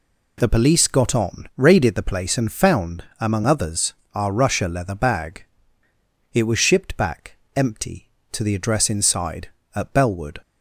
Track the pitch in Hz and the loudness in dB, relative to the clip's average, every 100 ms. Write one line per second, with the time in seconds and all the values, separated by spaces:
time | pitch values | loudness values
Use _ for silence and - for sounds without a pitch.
0 | _ _ _ - 120 113 120 165 - - | _ _ _ -2 0 4 4 2 2 2
1 | 123 117 92 - - - 135 190 123 101 | 0 0 -2 -8 -16 2 6 6 4 0
2 | - 95 92 - 110 - 190 139 85 87 | -4 -4 -4 -2 -4 2 2 2 -2 -8
3 | - _ 113 110 113 151 80 82 - _ | -14 _ -2 0 2 0 -2 -4 -6 _
4 | _ 104 101 101 131 - 92 87 90 98 | _ -4 -2 0 0 0 -4 -6 -8 -2
5 | 127 95 80 - - _ _ _ _ _ | -2 -2 -6 -14 -20 _ _ _ _ _
6 | _ _ _ 120 113 113 - 180 - - | _ _ _ -2 0 0 2 2 0 -4
7 | 95 - - _ _ - 131 107 - 87 | -4 -4 -18 _ _ -2 -2 -4 -12 -12
8 | _ _ _ - 104 98 117 107 - 104 | _ _ _ -6 -2 -2 -2 -2 0 0
9 | 101 98 85 80 - _ _ 104 110 139 | -2 -2 -6 -8 -14 _ _ -8 -2 2
10 | 131 90 76 - _ _ | 2 -2 -10 -14 _ _